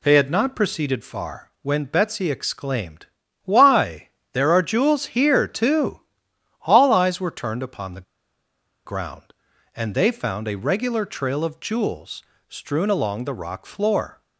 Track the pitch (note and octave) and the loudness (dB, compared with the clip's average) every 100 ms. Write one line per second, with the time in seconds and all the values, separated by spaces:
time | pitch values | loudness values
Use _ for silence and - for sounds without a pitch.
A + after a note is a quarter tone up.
0 | D3 D3 C3 E3+ B3+ - G3 - C#3+ B2+ | 6 4 4 0 -2 -2 -2 -2 -4 -4
1 | - G#2+ E2 C#2 - _ C#3 D3 C#3+ E3 | -4 -8 -8 -10 -16 _ -4 -2 0 0
2 | A3 - F3+ C3+ - - C#3 B2+ E2+ D2+ | 0 -2 -4 -4 -6 -6 -4 -4 -4 -12
3 | - _ _ _ - G#3 C4 A#3+ G2+ D#2 | -20 _ _ _ 0 6 8 6 2 -4
4 | - _ _ B2+ C#3+ F3+ E3+ A3 C#4+ D4 | -18 _ _ 0 4 2 2 0 2 0
5 | - - D4 A#3 G2 - A#3+ D#4 B3 - | -2 0 2 2 0 -2 0 0 -2 -6
6 | _ _ _ _ _ _ - G#3+ C#4 G3+ | _ _ _ _ _ _ 4 6 8 4
7 | F#3 F3+ F#3 - A#2 A2+ C3 - F#2+ F2+ | 2 0 -6 -4 -4 -4 -6 -8 -10 -10
8 | - _ _ _ _ _ _ _ - G2 | -16 _ _ _ _ _ _ _ -8 -6
9 | E2+ B1 _ _ _ _ _ - A2+ G2+ | -6 -10 _ _ _ _ _ -6 -2 2
10 | G3+ A#3 A2+ G2 A2 G2+ A#2+ G#3 B3 A#3 | 0 0 -4 -4 -4 -4 -2 -2 -2 -4
11 | G3+ - B2+ C#3+ D#3+ D3 - A3+ F3+ D#2+ | -6 -4 -4 -2 -4 -6 -6 -2 -2 -4
12 | - - _ _ _ - - C#3+ G#3 F#3+ | -12 -16 _ _ _ -18 -4 -2 0 0
13 | G#2+ G#2 B2+ A2+ E2+ F#2+ - - G#3 G3 | 0 -2 -6 -6 -8 -8 -12 -4 0 0
14 | - - _ | -2 -12 _